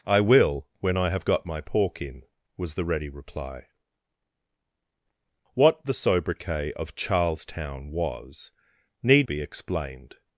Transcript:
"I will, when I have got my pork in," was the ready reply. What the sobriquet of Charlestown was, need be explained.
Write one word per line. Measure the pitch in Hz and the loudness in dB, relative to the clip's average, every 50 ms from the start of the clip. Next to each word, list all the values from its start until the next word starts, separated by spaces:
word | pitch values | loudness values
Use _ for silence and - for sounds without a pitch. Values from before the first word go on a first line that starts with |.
| _ | _
"I | - 101 104 | 4 4 4
will, | 104 104 123 135 101 76 71 69 - _ _ _ | 6 8 6 6 6 4 0 -4 -8 _ _ _
when | - 95 92 | -2 0 2
I | 92 92 87 | 2 0 0
have | 92 92 - | 0 -2 0
got | - 95 - - | 0 0 0 0
my | 85 80 78 | -4 -8 -8
pork | - - - 107 101 90 _ - | -8 -2 0 0 0 0 _ -8
in," | 76 67 65 65 - _ _ _ _ _ _ | -10 -10 -10 -14 -18 _ _ _ _ _ _
was | - 90 82 - | -8 -8 -6 -4
the | - 87 | -4 -2
ready | 82 82 76 76 71 | -2 -2 -2 -4 -8
reply. | 69 71 69 - - 82 69 65 67 64 - _ _ _ _ _ _ _ _ _ _ _ _ _ _ _ _ _ _ _ _ _ _ _ _ _ _ _ _ _ _ _ _ _ _ _ _ _ _ | -10 -14 -16 -12 -10 -10 -10 -8 -12 -14 -16 _ _ _ _ _ _ _ _ _ _ _ _ _ _ _ _ _ _ _ _ _ _ _ _ _ _ _ _ _ _ _ _ _ _ _ _ _ _
What | - 139 156 160 _ _ | 6 6 6 4 _ _
the | 139 127 | -6 -4
sobriquet | - - 113 92 90 82 - 85 _ - - 82 76 73 73 - | 0 2 2 2 2 0 -2 -6 _ -4 -4 -4 -2 -4 -6 -6
of | - 82 - _ | -8 -10 -10 _
Charlestown | - - - 98 90 87 85 80 76 - - - 82 78 71 69 67 69 73 | -10 -4 0 2 2 2 2 0 -4 -8 -10 -8 -8 -8 -8 -8 -10 -10 -6
was, | 76 85 85 71 60 58 62 65 69 - - - _ _ _ _ _ _ _ _ _ _ | -4 -2 -2 -2 -4 -6 -12 -14 -14 -14 -16 -16 _ _ _ _ _ _ _ _ _ _
need | - 120 135 143 139 | 4 6 6 6 6
be | - 73 73 | 2 -2 -4
explained. | 73 - - - - - 92 82 73 67 65 65 64 62 - _ _ _ _ | -4 -4 -6 -10 -6 -4 -4 -2 -2 -6 -10 -14 -18 -20 -20 _ _ _ _